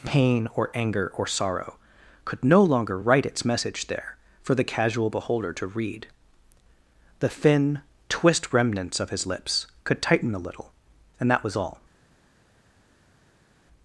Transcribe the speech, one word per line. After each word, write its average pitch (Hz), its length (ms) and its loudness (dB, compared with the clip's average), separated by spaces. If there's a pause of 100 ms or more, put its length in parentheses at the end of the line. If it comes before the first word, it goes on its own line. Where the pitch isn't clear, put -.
Pain 123 500 4
or 113 180 -2
anger 107 420 -2
or 98 120 -4
sorrow - 480 -4 (500)
could - 180 -6
no 170 200 8
longer 113 360 0
write 120 280 2
its - 200 -6
message 117 420 -4
there - 300 -8 (240)
for 135 120 0
the 123 100 2
casual 110 460 0
beholder 104 440 -4
to - 120 -6
read. 107 420 -6 (1120)
The 120 100 0
thin, 143 520 2 (260)
twist - 460 2
remnants 104 460 0
of 95 100 -4
his 95 160 -4
lips - 400 -4 (180)
could - 180 -2
tighten 151 320 0
a 92 40 -6
little, - 340 -12 (480)
and 123 100 2
that 123 140 2
was 104 120 -4
all. 92 240 -4 (2000)